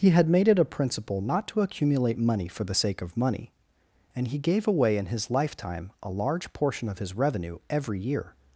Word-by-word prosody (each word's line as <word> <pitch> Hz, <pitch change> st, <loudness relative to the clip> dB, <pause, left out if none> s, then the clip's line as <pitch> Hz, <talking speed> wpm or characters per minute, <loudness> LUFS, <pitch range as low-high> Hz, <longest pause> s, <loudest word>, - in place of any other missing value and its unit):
He 195 Hz, -, +8 dB
had 170 Hz, -2 st, +7 dB
made 180 Hz, +5 st, +5 dB
it 215 Hz, -2 st, +8 dB
a 170 Hz, -, +6 dB
principle 110 Hz, -8 st, -3 dB
not 180 Hz, -, -1 dB
to 215 Hz, -, +1 dB
accumulate 140 Hz, -, +1 dB
money 115 Hz, -6 st, +1 dB
for 100 Hz, +4 st, -6 dB
the 95 Hz, -1 st, -5 dB
sake 100 Hz, 0 st, +1 dB
of 85 Hz, -1 st, -9 dB
money, 125 Hz, -2 st, -1 dB, 0.6 s
and 125 Hz, 0 st, -2 dB
he 145 Hz, +5 st, -3 dB
gave 180 Hz, +9 st, +1 dB
away 130 Hz, -, +4 dB
in 100 Hz, -1 st, -2 dB
his 115 Hz, -1 st, -3 dB
lifetime 100 Hz, -, -3 dB
a -, -, -7 dB
large 130 Hz, -, -3 dB
portion 135 Hz, -5 st, -1 dB
of 100 Hz, -3 st, -7 dB
his 95 Hz, -2 st, -6 dB
revenue 90 Hz, -, -1 dB
every 135 Hz, -10 st, -2 dB
year. 135 Hz, +9 st, -4 dB
125 Hz, 210 wpm, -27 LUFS, 100-150 Hz, 0.6 s, He